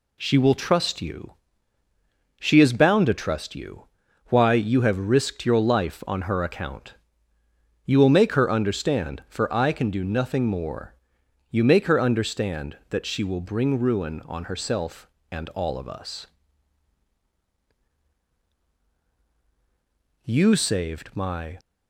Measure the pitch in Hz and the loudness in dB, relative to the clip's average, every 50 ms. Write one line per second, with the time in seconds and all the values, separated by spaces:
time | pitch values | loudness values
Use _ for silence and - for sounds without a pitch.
0 | _ _ _ _ - - - 135 127 135 127 - - - 170 175 - - - - | _ _ _ _ -4 0 2 4 4 4 2 2 2 0 0 2 2 -2 -6 -8
1 | 95 78 - - - - - _ _ _ _ _ _ _ _ _ _ _ _ _ | -10 -10 -10 -12 -16 -18 -20 _ _ _ _ _ _ _ _ _ _ _ _ _
2 | _ _ _ _ _ _ _ _ - 131 143 151 151 131 123 104 147 175 202 220 | _ _ _ _ _ _ _ _ -2 6 8 8 8 6 6 4 4 6 6 4
3 | 185 123 101 - - 101 80 76 - - - 69 62 50 50 - - _ _ _ | 4 2 2 0 -2 -4 -4 -4 -6 -12 -12 -14 -14 -14 -16 -18 -20 _ _ _
4 | _ _ _ _ _ _ 123 123 117 113 117 120 107 107 123 131 120 113 98 95 | _ _ _ _ _ _ 2 4 4 4 4 2 2 2 2 2 2 2 0 0
5 | 98 101 123 139 135 - - - - 123 117 113 110 117 120 110 90 82 - - | 0 2 2 2 0 -2 -10 -4 0 2 2 2 2 2 2 0 0 -4 -8 -10
6 | - - 101 95 87 95 101 90 87 87 - - 87 69 65 57 _ - - _ | -8 -6 -6 -6 -4 -4 -2 -2 -2 -4 -6 -8 -10 -10 -10 -14 _ -20 -20 _
7 | _ _ _ _ _ _ _ _ _ _ _ _ _ _ _ _ _ - 131 139 | _ _ _ _ _ _ _ _ _ _ _ _ _ _ _ _ _ 2 4 6
8 | 139 135 139 180 226 220 - 139 127 - 107 110 107 101 98 - - 165 147 113 | 6 8 8 6 4 4 4 0 2 2 2 0 0 -2 -4 -2 -2 -2 -2 -2
9 | 80 71 71 - - _ - - 113 - - 113 127 147 156 - 139 107 92 98 | -2 -6 -8 -12 -16 _ -4 -4 -4 -2 0 -2 0 -2 -2 -2 -4 -2 -2 -4
10 | 92 95 104 123 127 - - 135 123 113 98 87 82 78 64 - - - _ _ | -4 -2 -2 -2 -2 -2 -2 -2 0 0 -2 -4 -4 -6 -8 -10 -12 -18 _ _
11 | _ _ _ _ _ _ _ _ _ _ - 113 113 123 165 202 - - 160 123 | _ _ _ _ _ _ _ _ _ _ 0 2 4 4 4 4 4 2 0 2
12 | 123 123 117 110 107 - - - 110 98 85 76 71 76 - - _ _ - 101 | 2 2 0 0 -2 -4 -4 -4 -4 -4 -4 -6 -8 -10 -12 -16 _ _ -6 -6
13 | - - - - 104 95 92 90 87 92 104 110 127 139 139 120 120 123 120 101 | -4 -6 -6 -6 -4 -4 -4 -6 -6 -6 -4 -2 -2 0 0 0 0 0 0 0
14 | 85 78 78 78 - - - 82 87 - 95 - - - 120 101 85 82 - - | -2 -4 -8 -10 -10 -10 -10 -10 -8 -8 -10 -10 -4 -4 -4 -4 -4 -6 -10 -16
15 | - _ _ _ _ _ 85 80 80 - - 95 90 80 65 64 67 58 50 - | -20 _ _ _ _ _ -10 -10 -10 -10 -8 -6 -4 -4 -4 -6 -10 -12 -14 -14
16 | - - - - - _ _ _ _ _ _ _ _ _ _ _ _ _ _ _ | -14 -14 -14 -16 -16 _ _ _ _ _ _ _ _ _ _ _ _ _ _ _
17 | _ _ _ _ _ _ _ _ _ _ _ _ _ _ _ _ _ _ _ _ | _ _ _ _ _ _ _ _ _ _ _ _ _ _ _ _ _ _ _ _
18 | _ _ _ _ _ _ _ _ _ _ _ _ _ _ _ _ _ _ _ _ | _ _ _ _ _ _ _ _ _ _ _ _ _ _ _ _ _ _ _ _
19 | _ _ _ _ _ _ _ _ _ _ _ _ _ _ _ _ _ _ _ _ | _ _ _ _ _ _ _ _ _ _ _ _ _ _ _ _ _ _ _ _
20 | _ _ _ _ _ - 110 139 185 220 220 - - - 107 92 85 80 80 80 | _ _ _ _ _ -2 0 2 4 4 4 2 2 -2 -2 -2 -2 -4 -8 -10
21 | - - - 104 95 92 90 85 82 80 87 - _ _ _ _ _ | -12 -12 -8 -6 -6 -6 -6 -8 -8 -12 -14 -16 _ _ _ _ _